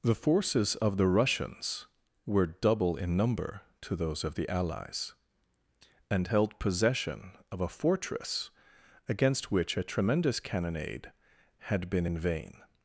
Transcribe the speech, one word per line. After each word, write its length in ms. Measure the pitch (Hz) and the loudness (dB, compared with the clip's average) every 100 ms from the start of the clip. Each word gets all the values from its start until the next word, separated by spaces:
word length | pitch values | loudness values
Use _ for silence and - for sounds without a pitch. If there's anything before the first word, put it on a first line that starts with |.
The 120 | 117 | 2
forces 640 | 110 - 175 - 123 104 - | 2 2 2 2 0 0 2
of 200 | 107 98 | 0 4
the 100 | 92 | 4
Russians 800 | 95 135 - 60 - - - - _ _ _ | 6 4 0 -4 -8 -10 -10 -12 _ _ _
were 220 | - 101 87 | 0 2 2
double 500 | 80 110 110 90 76 | 2 2 4 2 0
in 220 | 85 87 | 0 2
number 420 | 113 101 - - _ _ | 2 0 -4 -10 _ _
to 120 | - | -6
those 300 | 85 82 76 | -2 -2 -2
of 100 | 78 | -4
the 140 | - - | -4 -2
allies, 640 | 92 87 53 50 - - - _ _ _ _ _ _ - _ _ | -2 -2 -4 -8 -10 -10 -14 _ _ _ _ _ _ -20 _ _
and 160 | 98 | 0
held 360 | 90 107 107 - | 2 2 2 0
possession 760 | 107 90 110 131 - 58 92 - _ | -2 2 2 2 -4 -8 -14 -20 _
of 100 | 90 | -4
a 80 | 87 | -4
fortress 800 | - 156 185 - - - - - _ _ - - - - | 0 0 0 -4 -8 -6 -8 -8 _ _ -20 -20 -16 -6
against 420 | 107 135 120 - | 2 2 2 0
which 260 | 95 85 - | 0 2 -2
a 60 | |
tremendous 560 | - - 101 151 160 113 | -2 0 2 2 0 -2
cannonade 760 | - 95 85 82 76 60 - _ _ _ _ _ | -4 -4 -2 -4 -6 -8 -12 _ _ _ _ _
had 320 | - 98 90 | -4 -2 0
been 160 | 92 | 0
in 140 | 87 85 | 0 0
vain. 440 | 87 80 50 - - _ | 0 -2 -6 -18 -20 _